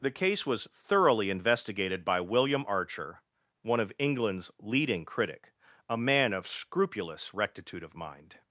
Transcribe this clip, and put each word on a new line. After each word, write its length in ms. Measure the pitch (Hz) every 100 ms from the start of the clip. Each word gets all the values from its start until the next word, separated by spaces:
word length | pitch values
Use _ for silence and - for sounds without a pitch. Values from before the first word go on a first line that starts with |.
The 80 | 160
case 380 | - 185 196 143
was 200 | 113 -
thoroughly 560 | _ - 202 165 113 98
investigated 720 | 95 90 117 - 101 95 95
by 180 | 87 90
William 440 | 90 120 135 139 139
Archer, 540 | 98 87 - 76 - _ _ _ _
one 180 | 113 117
of 140 | 101 -
England's 500 | 143 131 110 92 - _
leading 460 | 104 131 143 92
critic, 480 | 78 - 98 - - _ _ - -
a 80 |
man 380 | 117 120 139 127
of 140 | 95 -
scrupulous 880 | - - 175 190 104 85 78 -
rectitude 480 | 98 104 - - 90
of 100 | 80
mind. 440 | 78 80 71 80 - _